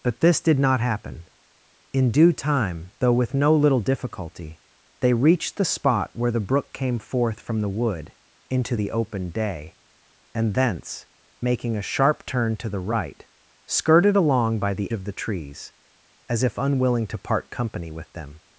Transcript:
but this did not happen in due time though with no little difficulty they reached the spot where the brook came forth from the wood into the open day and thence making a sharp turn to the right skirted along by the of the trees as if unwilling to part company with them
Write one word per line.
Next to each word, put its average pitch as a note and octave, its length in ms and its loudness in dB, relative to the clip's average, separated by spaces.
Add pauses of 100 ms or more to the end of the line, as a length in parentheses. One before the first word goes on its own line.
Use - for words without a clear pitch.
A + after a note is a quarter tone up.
but B2 180 -2
this E3+ 200 4
did D3+ 180 2
not C3 220 2
happen G#2 460 -4 (640)
in C3 180 2
due D#3+ 220 6
time F#2+ 680 -2
though B2 140 2
with A#2+ 200 0
no C#3+ 220 4
little C#3+ 260 4
difficulty F2+ 800 -6 (380)
they B2 140 2
reached D3 440 2
the G3 80 2
spot A2+ 480 0
where A#2+ 180 -2
the A2+ 80 0
brook B2 340 -2
came B2 260 -2
forth A#2+ 400 -2
from A2 220 -4
the G#2 80 0
wood G2 440 -4 (360)
into B2+ 260 -2
the G#2+ 180 -2
open G2 380 -2
day F2 460 -4 (580)
and A2+ 200 0
thence A#2 520 -2 (360)
making A#2+ 340 -2
a G2+ 140 -6
sharp C#3+ 340 0
turn A2+ 320 -2
to A2 140 -8
the F#2+ 100 -2
right F#2 460 -4 (400)
skirted F3+ 500 4
along B2+ 420 2
by G2+ 160 0
the G2+ 180 -4
of G2 100 -6
the F#2+ 100 -6
trees D#2 600 -8 (560)
as A#2+ 160 0
if A#2+ 120 -2
unwilling B2+ 520 0
to G2 100 -6
part - 320 -2
company F2+ 400 -6
with D#2 220 -10
them D#2 280 -12 (180)